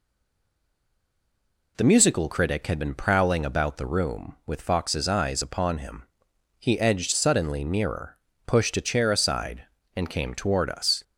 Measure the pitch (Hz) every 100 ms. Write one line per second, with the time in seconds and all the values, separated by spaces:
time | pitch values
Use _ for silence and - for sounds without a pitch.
0 | _ _ _ _ _ _ _ _ _ _
1 | _ _ _ _ _ _ _ - 120 226
2 | 196 - 78 - 80 73 - 80 73 67
3 | - 98 90 87 73 78 76 - 64 87
4 | 82 53 50 - - 76 - 85 - 78
5 | 78 101 71 67 67 - 90 82 69 -
6 | - _ _ _ _ _ - 110 113 95
7 | 85 - 147 139 80 71 71 98 95 52
8 | - _ _ _ - 117 - - - 120
9 | 113 104 - 64 57 60 - _ _ -
10 | 85 90 64 64 101 95 82 - - -
11 | _